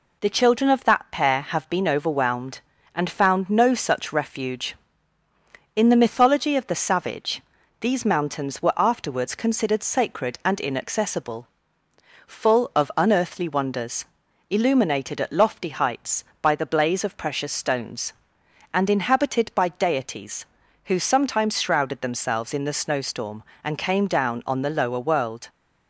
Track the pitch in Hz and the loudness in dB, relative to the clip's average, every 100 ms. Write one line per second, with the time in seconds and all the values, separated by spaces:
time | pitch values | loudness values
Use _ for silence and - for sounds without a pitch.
0 | _ _ 208 - 247 247 269 269 - 214 | _ _ -2 4 4 4 2 4 4 2
1 | - - 143 131 139 165 - 170 185 143 | 0 0 2 2 0 -4 -2 -2 2 0
2 | 156 139 123 123 131 - _ _ _ 160 | 0 2 0 0 -6 -14 _ _ _ -4
3 | 175 - 190 185 185 214 247 247 - 151 | -4 2 2 2 2 4 4 2 0 -2
4 | - 156 139 - 131 127 - - _ _ | 0 -4 -4 -8 -8 -6 -8 -10 _ _
5 | _ _ _ _ _ - _ - 233 240 | _ _ _ _ _ -20 _ 4 6 6
6 | 233 - 254 285 302 285 - 170 - 180 | 4 6 4 4 2 -2 -2 -4 0 0
7 | - - - - _ _ _ _ 240 262 | -2 -8 -8 -10 _ _ _ _ -2 0
8 | 214 160 147 - 139 - 170 - 202 240 | 0 0 0 -4 -8 -2 -2 2 0 0
9 | - 127 123 - 226 220 220 214 - - | -4 -4 -6 -2 -2 -2 -2 -2 0 0
10 | 233 - 127 - 185 196 139 131 - - | -2 -2 -8 -4 -4 -2 -4 -6 -4 -4
11 | 202 - - 113 123 _ _ _ _ _ | -2 -4 -6 -12 -12 _ _ _ _ _
12 | _ - _ - 220 226 240 151 147 - | _ -20 _ 0 4 4 2 -4 -2 2
13 | 190 196 180 - 170 143 135 131 117 - | 4 4 0 -4 -2 -2 -2 -4 -6 -10
14 | - _ _ _ _ 208 247 269 180 139 | -12 _ _ _ _ 0 4 4 2 0
15 | 135 139 - 160 214 - 170 - 135 117 | -2 -6 -4 2 2 0 -10 -2 -2 -2
16 | - - - _ 156 151 156 156 156 185 | -8 -8 -10 _ 0 0 0 2 2 0
17 | 202 - 151 135 143 - - 127 107 107 | -4 -6 -6 -6 -6 -4 -2 -2 -4 -8
18 | - _ _ _ _ _ - 180 190 202 | -10 _ _ _ _ _ -4 -2 2 0
19 | 185 262 285 - 226 - 180 - 180 139 | 2 2 2 0 0 0 0 0 0 0
20 | - 110 104 - - _ _ _ - 180 | -4 -14 -12 -12 -14 _ _ _ -4 -2
21 | - 262 277 220 220 - - 160 135 135 | 2 2 2 0 0 -2 0 0 0 -4
22 | 127 120 - 113 117 143 143 147 - 147 | -6 -4 -2 -2 -2 -4 -4 -4 -2 -4
23 | - - 107 107 - - 151 156 - 190 | -4 -6 -8 -10 -18 -12 -8 -6 -2 0
24 | 202 156 123 117 - 131 139 156 123 123 | 2 0 0 -4 -4 -2 -2 -2 -2 -2
25 | 127 156 117 113 - _ _ _ | 0 0 -2 -8 -16 _ _ _